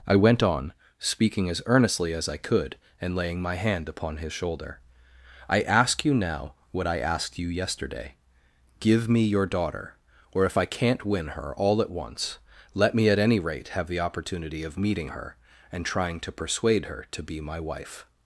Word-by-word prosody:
I 100 - +6
went 110 +4 +7
on, 100 -8 +1 0.3
speaking 105 -4 +1
as 85 - -2
earnestly 115 -9 +4
as 80 -1 -2
I - - -5
could - - -1 0.2
and 90 +1 -4
laying 90 0 -2
my 90 0 -2
hand 95 -5 -1
upon 80 0 -7
his 80 0 -8
shoulder. 85 -2 -6 0.7
"I - - +4
ask 120 +8 +5
you 150 -3 +4
now 80 - -2 0.2
what 90 -1 -2
I 85 0 0
asked - - -2
you 85 0 -4
yesterday: 85 -6 -5 0.6
Give 110 +1 +4
me 115 -1 +5
your 100 -2 +3
daughter! 90 -2 -4 0.3
Or 95 - +3
if 95 - -1
I - - +4
can't 120 -2 0
win 100 -7 -1
her - - -9
all 105 +3 +3
at - - -7
once - - -5 0.3
let - - +3
me 110 -2 +6
at 100 0 +5
any 110 +1 +5
rate 85 -3 -6
have - - -2
the 90 0 -3
opportunity 85 -2 -5
of 80 -2 -9
meeting 105 +2 -1
her - - -11 0.4
and 85 -1 -7
trying 90 -3 -1
to - - -7
persuade 110 -3 +1
her - - -10
to - - -7
be 80 - -9
my 80 +1 -8
wife. 80 -1 -9
90 Hz, 190 wpm, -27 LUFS, 85-110 Hz, 0.7 s, went